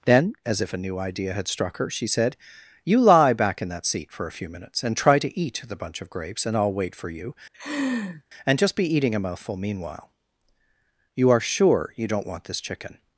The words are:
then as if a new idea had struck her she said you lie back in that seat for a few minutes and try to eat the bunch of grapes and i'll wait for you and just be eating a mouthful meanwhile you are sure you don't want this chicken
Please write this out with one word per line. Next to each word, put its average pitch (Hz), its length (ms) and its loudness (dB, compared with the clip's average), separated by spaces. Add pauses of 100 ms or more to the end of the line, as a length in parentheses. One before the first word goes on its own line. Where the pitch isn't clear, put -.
then 135 280 6 (120)
as 110 160 -2
if 95 120 -4
a 92 80 -6
new 95 160 -6
idea 95 360 -4
had 98 140 -4
struck - 300 -4
her - 120 -2
she - 180 -6
said 117 280 0 (500)
you 233 160 4
lie 165 320 8
back 107 280 0
in 98 80 -4
that 87 160 -8
seat - 280 -6
for 87 140 -6
a 80 100 -12
few 82 120 -10
minutes - 340 -12
and 113 140 -2
try 143 220 6
to - 180 -4
eat 165 300 -4
the 101 100 -8
bunch 85 240 -10
of 90 80 -12
grapes 90 380 -8
and 113 100 0
i'll 104 160 2
wait 95 220 -4
for - 140 -10
you 85 260 -10 (1120)
and 135 140 2
just 196 180 0
be 170 160 0
eating 135 200 2
a 107 60 -2
mouthful 95 380 -6
meanwhile 92 540 -8 (1040)
you 127 160 4
are 117 100 6
sure 131 560 2
you 113 100 -4
don't 101 200 -4
want 90 180 -10
this - 160 -8
chicken - 380 -12 (180)